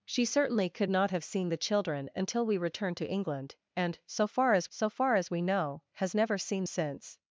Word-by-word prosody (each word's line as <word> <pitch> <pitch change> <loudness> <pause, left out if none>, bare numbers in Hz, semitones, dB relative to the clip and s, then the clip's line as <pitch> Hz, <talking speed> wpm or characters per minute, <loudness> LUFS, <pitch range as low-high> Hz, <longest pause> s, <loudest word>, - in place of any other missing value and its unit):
She 245 -1 +1
certainly 235 -6 +2
could 195 +2 -1
not 190 +1 +3
have 180 -4 -2
seen 185 -1 -2
the 165 - -1
children 160 -10 0
until 235 +6 0
we 210 -3 +2
returned 175 +1 -2
to - - -4
England, 150 -8 -4 0.2
and, 175 -2 -1
so 215 - +1
far 255 +2 +4
as 175 -4 +2
so 215 - -1
far 255 +2 +2
as 180 -2 +1
we 170 0 -1
know, 165 -6 0
has 190 +1 -2
never 215 -2 +3
seen 190 +1 -2
since. 155 -6 -5
190 Hz, 210 wpm, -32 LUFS, 170-215 Hz, 0.2 s, far